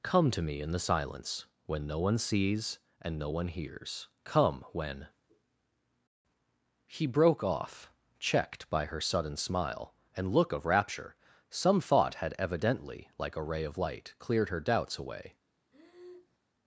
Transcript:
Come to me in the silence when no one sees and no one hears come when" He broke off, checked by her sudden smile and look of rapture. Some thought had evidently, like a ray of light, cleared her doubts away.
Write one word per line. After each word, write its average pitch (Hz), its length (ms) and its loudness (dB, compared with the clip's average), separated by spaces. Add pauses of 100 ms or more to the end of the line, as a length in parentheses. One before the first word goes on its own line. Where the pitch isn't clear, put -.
Come 165 280 6
to 92 100 0
me 73 200 -2
in 76 100 -4
the 87 80 0
silence 71 640 -2 (220)
when 78 180 -2
no 78 140 -2
one 101 180 2
sees 104 640 -2 (220)
and 80 180 -4
no 73 100 -2
one 82 200 -2
hears - 600 -10 (160)
come 95 480 2
when" 73 360 -6 (1800)
He - 200 -4
broke 147 380 4
off, - 480 -4 (260)
checked - 520 0
by 76 160 2
her 76 160 -6
sudden 78 340 -2
smile 87 580 -4 (220)
and 95 180 -2
look 165 200 4
of 73 120 -4
rapture. - 520 2 (320)
Some 190 320 4
thought 95 340 4
had - 240 -4
evidently, 85 760 -2
like 73 180 -4
a 80 80 -4
ray 80 220 -2
of 73 140 -6
light, 78 420 -4
cleared 110 300 2
her 85 100 -2
doubts 107 400 0
away. 57 340 -10 (1300)